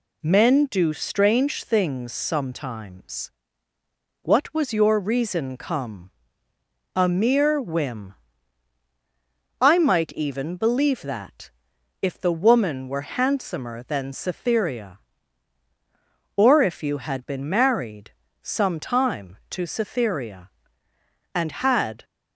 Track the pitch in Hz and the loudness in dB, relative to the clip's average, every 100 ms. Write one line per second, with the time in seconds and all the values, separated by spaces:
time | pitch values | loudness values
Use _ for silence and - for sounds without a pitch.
0 | _ _ 151 196 240 277 294 196 165 151 | _ _ 2 4 6 4 2 0 0 -2
1 | - - 202 233 285 - - 220 175 131 | -6 2 4 4 0 -4 0 0 2 -2
2 | 120 - - 156 135 123 139 113 104 92 | -6 -8 -4 -2 -2 -6 -8 -8 -10 -14
3 | - - - _ _ _ _ _ _ _ | -12 -12 -12 _ _ _ _ _ _ _
4 | _ _ - 226 - 311 302 214 214 214 | _ _ 0 2 2 -4 -2 2 2 2
5 | 185 247 233 175 131 131 - 156 120 101 | 0 -2 0 -2 -4 -8 -4 -4 -4 -10
6 | 90 _ _ _ _ _ _ _ _ 185 | -16 _ _ _ _ _ _ _ _ 0
7 | 180 180 226 269 294 302 202 160 139 110 | 2 4 2 2 2 0 -2 -2 -2 -6
8 | 98 - _ _ _ _ _ _ _ _ | -12 -18 _ _ _ _ _ _ _ _
9 | _ _ _ _ _ _ 262 349 302 180 | _ _ _ _ _ _ 4 6 4 2
10 | 165 - 147 127 147 175 226 247 294 262 | 0 -4 -4 -2 -6 -2 0 2 0 0
11 | 139 113 95 - - _ _ _ _ _ | -4 -6 -8 -16 -20 _ _ _ _ _
12 | 185 - 180 165 202 240 185 131 131 139 | -4 0 -2 4 4 6 4 -2 -4 -6
13 | 139 - 262 277 - 156 120 117 - 143 | -6 -2 0 0 -4 -6 -6 -8 -4 -4
14 | 135 131 185 - 247 233 180 120 101 98 | -4 -6 -6 -4 0 0 0 -4 -10 -18
15 | _ _ _ _ _ _ _ _ _ _ | _ _ _ _ _ _ _ _ _ _
16 | _ _ _ - 220 302 208 - 147 143 | _ _ _ 4 6 6 4 0 -4 -4
17 | 151 135 127 135 139 196 262 220 117 107 | -4 -6 -4 -6 -2 0 2 0 -6 -10
18 | 104 _ _ _ - - 196 165 - 247 | -18 _ _ _ -10 -2 0 0 -2 0
19 | 262 123 95 98 _ - 175 - 208 - | 0 -4 -10 -20 _ -8 -6 -4 -4 -2
20 | 233 160 117 95 90 _ _ _ _ _ | -2 -2 -6 -10 -18 _ _ _ _ _
21 | _ _ _ 180 160 - 269 240 117 110 | _ _ _ -4 -4 -2 0 2 0 -6
22 | - _ _ | -18 _ _